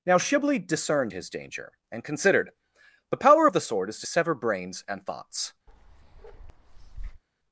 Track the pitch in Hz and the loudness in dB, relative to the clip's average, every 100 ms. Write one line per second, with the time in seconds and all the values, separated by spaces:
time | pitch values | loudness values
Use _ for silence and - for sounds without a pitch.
0 | 180 180 - 285 285 262 180 - - 147 | 4 2 4 0 2 -2 -2 -4 0 0
1 | 117 90 80 80 69 65 - _ _ 113 | 0 -6 -10 -12 -10 -14 -14 _ _ -12
2 | - 147 196 151 - _ _ _ _ _ | -8 2 4 4 0 _ _ _ _ _
3 | _ - 262 311 302 175 - 104 92 - | _ 4 6 8 6 2 0 -2 -2 -6
4 | - 175 165 139 117 98 90 90 - 95 | -4 -2 0 -2 -2 -2 -6 -12 -10 -10
5 | - 73 - - - _ - - - - | -8 -10 -12 -10 -10 _ -20 -20 -20 -20
6 | - - 427 - - - _ - - - | -20 -20 -20 -20 -20 -20 _ -20 -16 -10
7 | - - _ _ _ | -10 -10 _ _ _